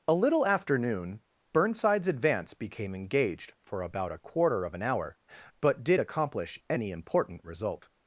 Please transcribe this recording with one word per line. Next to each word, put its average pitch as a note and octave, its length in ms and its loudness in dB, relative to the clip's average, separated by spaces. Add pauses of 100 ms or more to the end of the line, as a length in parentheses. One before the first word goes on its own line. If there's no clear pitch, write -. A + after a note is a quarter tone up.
A D#3+ 60 6
little C4+ 320 4
after F#3+ 320 2
noon G#2+ 440 -2 (320)
Burnside's G#3 540 2
advance C3 460 0
became G2+ 420 -8
engaged F#2+ 640 -2
for G2 200 -8
about F2+ 300 -4
a D#2+ 60 -10
quarter C#3+ 480 0
of E2 80 -6
an F2 80 -8
hour, G#2+ 360 -2 (420)
but C#3 240 2
did E3 160 4
accomplish C3 720 -4
any G#2+ 220 -2
important F2 520 -2
result. E2+ 460 -8 (160)